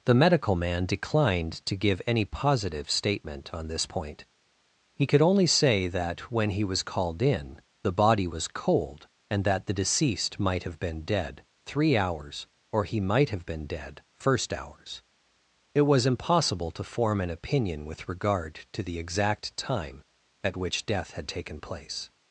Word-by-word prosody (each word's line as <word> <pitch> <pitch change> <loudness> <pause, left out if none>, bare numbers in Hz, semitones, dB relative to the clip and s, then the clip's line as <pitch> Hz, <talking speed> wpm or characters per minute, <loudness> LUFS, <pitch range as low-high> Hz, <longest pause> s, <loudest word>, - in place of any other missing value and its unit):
The 125 - +7
medical 155 - +6
man 85 +1 -1
declined 95 - +1
to 105 - 0
give 100 -2 +1
any 115 -3 +2
positive 95 - -1
statement 75 -9 -1
on 80 -2 -8
this 80 +1 -1
point; 75 -6 -7 0.7
he 140 - +1
could 145 +2 +5
only 185 +4 +7
say 120 - +5
that 85 +2 -5
when 110 -3 +1
he 100 +2 -1
was 95 -3 0
called 85 -4 -3
in, 120 - 0 0.2
the - - +1
body 105 0 +4
was 80 -2 -4
cold, - - -1 0.2
and 100 -1 0
that 95 -2 +1
the 105 - -1
deceased 100 - +1
might 90 -3 0
have 85 -4 -9
been 80 -4 -5
dead 80 -6 -3 0.2
three 150 -1 +3
hours, 80 -7 -3 0.2
or - - +1
he 110 - -3
might 125 +10 +3
have 95 -5 -6
been 80 -3 -8
dead - - -10
first - - +1
hours. - - -10 0.7
It 145 - +6
was 145 -3 +5
impossible 130 - +2
to - - -8
form 110 -3 0
an 90 -2 -2
opinion 85 - -2
with 80 +4 -11
regard 90 -3 -2
to - - -5
the 85 -2 -7
exact 100 +5 -2
time - - -4 0.4
at - - -1
which 90 -2 -2
death - - -3
had - - -10
taken - - -8
place. - - -8
95 Hz, 170 wpm, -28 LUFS, 85-115 Hz, 0.7 s, The